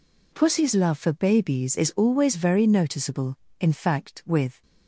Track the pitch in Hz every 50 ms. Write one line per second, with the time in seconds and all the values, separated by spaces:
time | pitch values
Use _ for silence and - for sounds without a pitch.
0 | _ _ _ _ _ _ _ - 311 330 - - 311 262 - 196 180 170 151 -
1 | - 170 151 - - 190 214 226 202 - 139 127 127 127 - 170 165 151 - -
2 | 214 240 254 277 285 277 240 165 170 175 180 202 226 220 208 196 170 143 - 151
3 | - - 131 139 131 131 135 _ - - - _ - 165 147 - - 180 151 135
4 | - - _ - _ - 170 151 135 127 - _ _ _ _ _ _